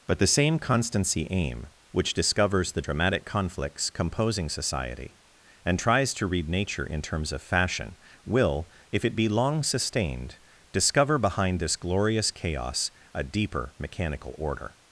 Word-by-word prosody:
But - - 0
the 100 - +5
same 145 +9 +6
constancy 115 - +1
aim 75 -11 -3 0.2
which - - +1
discovers 95 -4 +3
the - - -3
dramatic 85 +7 0
conflicts 90 -8 -2
composing 90 -1 -2
society, - - -4 0.5
and 90 +1 +2
tries 130 +5 +4
to 105 - -2
read 90 -4 -2
nature 95 +3 -2
in 75 -1 -6
terms 75 0 -4
of - - -6
fashion, 90 0 0 0.3
will, 75 +5 +1 0.2
if 105 - -1
it 115 -1 +1
be 110 0 +3
long 135 +8 +1
sustained, 80 - -1 0.3
discover 140 +10 +5
behind 95 -4 +1
this 85 0 +1
glorious 105 +5 +1
chaos 65 -8 -2 0.2
a 75 - -3
deeper 105 +8 -3
mechanical - - -6
order. - - -7
95 Hz, 145 wpm, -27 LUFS, 80-110 Hz, 0.5 s, same